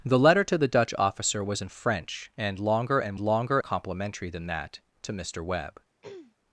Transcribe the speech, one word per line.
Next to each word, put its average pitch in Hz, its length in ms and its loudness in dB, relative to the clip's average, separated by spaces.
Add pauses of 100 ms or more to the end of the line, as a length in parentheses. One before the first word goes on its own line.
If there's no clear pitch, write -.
The 127 140 4
letter 165 280 8
to 180 120 0
the 147 100 4
Dutch 120 300 2
officer 98 460 0
was 101 180 -2
in 98 60 -6
French, - 680 -6
and 101 220 -2
longer 113 420 2
and 104 180 -4
longer 113 420 2
complimentary 95 720 -4
than 85 160 -8
that 78 320 -6 (240)
to - 100 -10
Mister 90 300 -8
Webb. 85 380 -6 (720)